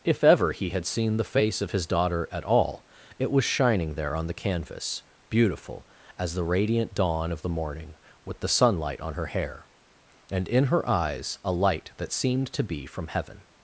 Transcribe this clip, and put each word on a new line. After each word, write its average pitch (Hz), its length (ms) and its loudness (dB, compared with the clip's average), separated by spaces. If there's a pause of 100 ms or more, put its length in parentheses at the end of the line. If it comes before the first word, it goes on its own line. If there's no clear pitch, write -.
If 160 200 0
ever 143 280 8
he 87 180 -2
had 87 160 -2
seen 110 320 0
the 110 60 0
face 110 380 0
of 98 100 -2
his 90 140 0
daughter 85 460 0
at 82 120 -6
all, - 440 2 (320)
it 127 120 0
was 139 120 4
shining 98 500 2
there 73 220 -4
on 82 100 -2
the 82 80 -4
canvas, - 720 -6 (260)
beautiful 95 580 0 (300)
as 87 160 -2
the 87 100 -2
radiant 104 500 2
dawn 82 380 0
of 85 120 -6
the 87 60 -2
morning, 78 460 -4 (300)
with - 140 -10
the - 80 -4
sunlight 82 520 2
on 76 160 -6
her 80 140 -4
hair, 76 400 -6 (640)
and 92 160 -2
in 131 180 4
her 151 220 0
eyes 78 560 -2
a 95 80 0
light 87 460 0
that - 140 -6
seemed 131 420 -2
to 131 100 -2
be 76 220 -4
from 82 220 -8
heaven. - 360 -6 (200)